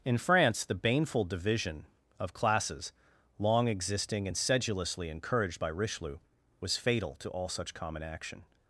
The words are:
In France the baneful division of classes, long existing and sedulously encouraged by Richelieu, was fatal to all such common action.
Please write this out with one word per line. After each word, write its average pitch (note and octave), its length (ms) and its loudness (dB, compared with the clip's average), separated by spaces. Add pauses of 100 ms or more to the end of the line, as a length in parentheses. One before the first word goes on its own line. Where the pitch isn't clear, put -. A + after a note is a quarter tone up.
In B2 140 2
France D3+ 480 4
the - 120 -2
baneful A#2+ 500 2
division F2 600 -2 (360)
of F#2+ 120 -4
classes, G#2+ 600 0 (440)
long A2+ 300 4
existing G2+ 640 -2
and F#2 100 -4
sedulously F#2 720 -2
encouraged F2 500 -2
by D#2+ 120 -2
Richelieu, E2 480 -4 (420)
was F#2+ 160 -2
fatal G#2 400 -2
to - 140 -10
all F#2 180 -4
such - 260 -6
common D#2+ 300 -6
action. - 400 -10 (260)